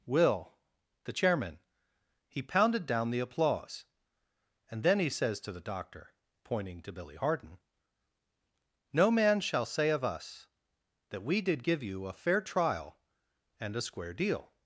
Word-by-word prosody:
Will, - - +3 0.5
the - - -8
chairman, 175 - +2 0.7
he 140 - -5
pounded 210 - +3
down 115 -3 0
the 120 - 0
applause, 125 +6 -1 0.8
and 110 -1 -8
then 195 +4 +6
he 170 -6 +2
says 110 -5 -1
to 105 - -8
the 90 -2 -11
doctor, - - -9 0.3
pointing 95 -7 -5
to - - -11
Billy - - -13
Harden: - - -2 1.3
"No 185 +9 +6
man 210 -3 +5
shall 120 -9 0
say 150 +7 +1
of 150 -3 +1
us 125 - -5 0.6
that 105 -2 -8
we 180 - +1
did 180 - 0
give 170 -3 +1
you 95 -2 -7
a 95 - -7
fair 175 - +2
trial 165 - -1 0.6
and 105 0 -6
a 120 - -2
square 85 -7 -6
deal. - - -2
125 Hz, 150 wpm, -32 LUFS, -, 1.3 s, then